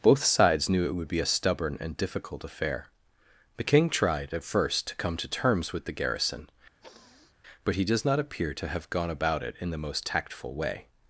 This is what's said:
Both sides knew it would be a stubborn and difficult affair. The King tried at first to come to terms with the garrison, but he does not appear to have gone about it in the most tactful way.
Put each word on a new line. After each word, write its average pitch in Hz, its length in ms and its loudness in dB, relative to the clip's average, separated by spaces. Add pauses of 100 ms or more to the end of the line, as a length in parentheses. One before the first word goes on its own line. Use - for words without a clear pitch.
Both 139 220 8
sides 82 480 4
knew 92 160 4
it 78 100 -2
would 82 140 -6
be 85 100 0
a 76 60 0
stubborn 82 560 0
and 80 160 -6
difficult - 480 -6
affair. 71 440 -6 (680)
The - 60 -6
King 156 260 6
tried 76 440 0
at 85 100 -4
first - 440 0
to - 80 -10
come 85 220 -2
to - 100 -6
terms 104 460 0
with 82 100 -4
the 87 80 -6
garrison, 62 580 -4 (1120)
but 90 120 0
he 92 100 2
does 110 180 2
not 139 160 2
appear - 340 -4
to - 140 -6
have 82 220 -6
gone 85 200 0
about 80 340 0
it 60 160 -6
in 90 100 -4
the 80 80 -4
most 76 280 -6
tactful - 480 -6
way. 67 340 -6 (220)